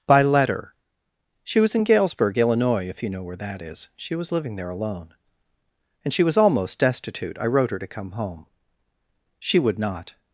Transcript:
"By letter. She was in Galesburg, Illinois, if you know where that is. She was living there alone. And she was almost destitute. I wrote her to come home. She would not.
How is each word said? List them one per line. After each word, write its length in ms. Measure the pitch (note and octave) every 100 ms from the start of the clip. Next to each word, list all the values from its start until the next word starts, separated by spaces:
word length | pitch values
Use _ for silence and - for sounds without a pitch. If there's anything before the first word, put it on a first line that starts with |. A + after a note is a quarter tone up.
| -
"By 140 | C#3
letter. 520 | C#3 C#3+ B2+ F#2+ - _ _ _ _ _ _ _
She 160 | - A3+
was 160 | A3
in 80 | A3+
Galesburg, 540 | G#3+ G#3+ F#3+ - G#2 G2+
Illinois, 500 | A#2 A#2 B2 A2 F#2
if 140 | -
you 80 | G#2+
know 140 | F#2+
where 120 | F2+
that 260 | F2+ G2+ G2
is. 280 | E2 - -
She 200 | _ -
was 160 | E3 E3+
living 240 | E3+ D3
there 140 | G2+ F2+
alone. 440 | F2+ G#2+ F#2 E2 _ _ _ _ _ _ _ _ _
And 100 | D3
she 100 | -
was 140 | E3+ F#3
almost 420 | G#3+ B2+ F#2 -
destitute. 580 | C3 B2 - - F2+ F2
I 80 | A2+
wrote 260 | C3+ B2+
her 80 | F#2+
to 80 | G2
come 240 | - G2
home. 340 | G2+ G2+ E2 D#2+ _ _ _ _ _ _ _ _ _
She 200 | - F#3
would 200 | B2 G#2
not. 360 | G#2+ F2+ - _ _